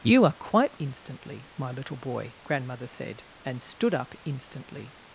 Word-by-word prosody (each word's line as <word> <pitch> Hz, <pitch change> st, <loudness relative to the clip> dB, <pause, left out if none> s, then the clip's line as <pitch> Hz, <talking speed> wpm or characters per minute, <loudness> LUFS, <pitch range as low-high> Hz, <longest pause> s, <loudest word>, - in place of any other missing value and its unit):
"You 245 Hz, -2 st, +11 dB
are 155 Hz, -, +6 dB
quite 225 Hz, -, +4 dB
instantly, 140 Hz, -4 st, -8 dB
my 130 Hz, -1 st, -3 dB
little 135 Hz, +3 st, -7 dB
boy," 125 Hz, -3 st, -5 dB
grandmother 125 Hz, -4 st, -2 dB
said, -, -, -8 dB, 0.2 s
and 125 Hz, -2 st, -4 dB
stood 235 Hz, -, +1 dB
up -, -, -1 dB
instantly. 140 Hz, -4 st, -8 dB
135 Hz, 150 wpm, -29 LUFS, 125-155 Hz, 0.2 s, You